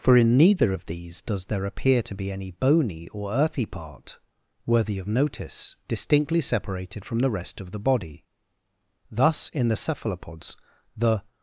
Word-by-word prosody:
For 125 -1 +7
in 120 0 +5
neither 160 - +6
of 95 -2 -5
these 85 +1 -4
does 95 -4 -3
there 100 -2 -2
appear 125 +5 +2
to 100 - -2
be 100 0 -5
any 95 -1 -7
bony 110 - +1
or 105 -1 -6
earthy 140 -2 +1
part, 80 -9 -12 0.5
worthy 115 -3 +1
of 95 +1 -7
notice, 135 +7 -2
distinctly 150 +3 +2
separated 95 - -2
from 115 +1 -3
the 135 +2 +3
rest 95 -7 -2
of 95 -2 -11
the 105 - -6
body. 105 - -1 0.9
Thus 150 +8 +3
in 125 -6 0
the 110 - +2
Cephalopods 90 - -2 0.4
the 110 -3 +1
105 Hz, 165 wpm, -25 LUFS, 95-130 Hz, 0.9 s, For